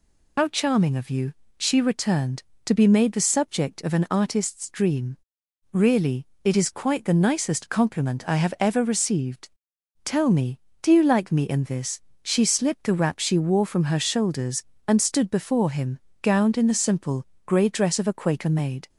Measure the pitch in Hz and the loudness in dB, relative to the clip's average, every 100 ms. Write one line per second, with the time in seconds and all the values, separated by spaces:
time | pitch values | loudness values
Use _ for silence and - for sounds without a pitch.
0 | _ _ _ - 302 - 285 247 165 131 | _ _ _ -2 -2 -2 0 2 2 0
1 | 131 131 131 - - _ - 262 254 - | -4 -6 -6 -10 -20 _ 0 2 2 -2
2 | - 165 131 131 _ - - 220 214 208 | -2 0 -2 -6 _ -18 -2 4 6 6
3 | 226 208 - 277 294 - 135 - 165 165 | 4 0 0 0 -2 -2 -4 -4 -2 -2
4 | 170 190 208 220 - - - - 196 139 | 0 -2 0 -2 -4 -10 -14 -2 0 0
5 | 123 135 _ _ _ _ _ 185 220 247 | -4 -10 _ _ _ _ _ 0 2 2
6 | 151 127 - _ 196 196 185 - 254 277 | 0 -4 -8 _ 0 2 0 -4 -4 -2
7 | - 170 196 311 - 160 - 208 233 - | 2 2 4 0 -4 -6 -4 0 0 0
8 | 135 127 - 156 175 - 202 247 240 220 | -4 -4 -2 0 0 0 0 0 -2 -2
9 | - 185 131 127 - _ _ _ _ _ | -2 -2 -2 -8 -20 _ _ _ _ _
10 | - 285 302 160 127 131 _ _ - 330 | -4 0 2 2 0 -6 _ _ 4 6
11 | 302 233 185 151 143 139 135 131 127 - | 6 2 2 -2 0 -2 -2 -6 -6 -12
12 | - - - - 220 - 269 311 - 175 | -16 -16 -4 0 0 0 -2 -2 -2 0
13 | 160 - - 180 160 190 208 185 151 160 | 0 -2 -2 0 2 0 0 0 0 0
14 | - 233 208 143 127 127 - - - 220 | -2 -2 -2 -2 -6 -6 -12 -12 0 0
15 | - - 214 196 - 254 180 143 127 131 | 2 -2 -2 -2 -2 -2 -2 -2 -6 -8
16 | - _ 214 196 214 233 233 220 - 185 | -16 _ 0 2 2 2 0 0 -2 -2
17 | - 131 - - - 185 208 - 190 - | -2 -6 -8 -20 -2 0 0 0 -2 0
18 | 202 - 180 147 160 156 139 131 - | -4 -2 -2 -2 0 0 -2 -6 -12